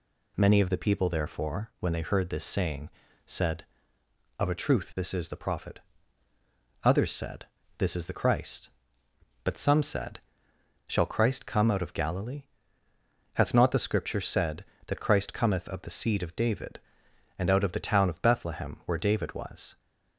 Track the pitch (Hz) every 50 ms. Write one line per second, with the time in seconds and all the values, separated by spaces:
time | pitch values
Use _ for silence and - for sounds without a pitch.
0 | _ _ _ _ _ _ _ - 101 101 104 101 98 90 92 87 - 104 101 -
1 | 95 87 85 80 76 76 - - 78 76 73 95 110 - _ _ - 87 82 82
2 | 80 - 104 98 92 87 80 80 - - - 101 92 82 73 67 73 73 _ _
3 | _ _ _ _ _ - - - 92 82 80 80 - _ _ _ _ _ _ _
4 | _ _ _ _ _ _ _ - - 90 87 - - - 139 101 - - - 95
5 | 87 - - 90 82 - - - - 95 87 78 - - - - _ _ _ _
6 | _ _ _ _ _ _ _ _ _ _ _ _ _ _ _ _ - 120 139 143
7 | 104 - - - - 52 50 - - _ _ _ _ _ _ - 95 90 - 87
8 | 85 - - - - 127 110 76 - - - - - - _ _ _ _ _ _
9 | _ _ _ _ _ _ _ _ _ 92 - - - 143 147 156 143 - - 64
10 | - - - - _ _ _ _ _ _ _ _ _ _ _ _ _ - - -
11 | 87 - - - 110 127 127 - - - - 107 107 113 104 92 90 80 _ -
12 | 76 78 87 95 104 120 135 147 - _ _ _ _ _ _ _ _ _ _ _
13 | _ _ _ _ _ _ _ - 107 - - 120 123 139 - 127 - - - 95
14 | - - - 101 - - - 101 87 80 80 82 - - _ _ - - 92 -
15 | - - 107 101 - - - - 120 107 98 87 - - 95 90 - - - -
16 | - 117 107 95 90 82 _ - 117 120 104 - - - - - _ _ _ _
17 | _ _ _ _ _ _ _ - 92 87 95 98 98 90 - 85 - - 110 101
18 | 98 92 82 - - 117 120 - - 82 78 - 76 69 - - _ - 85 80
19 | - 101 107 101 85 - - - - - - - - - - _ _ _ _ _
20 | _ _ _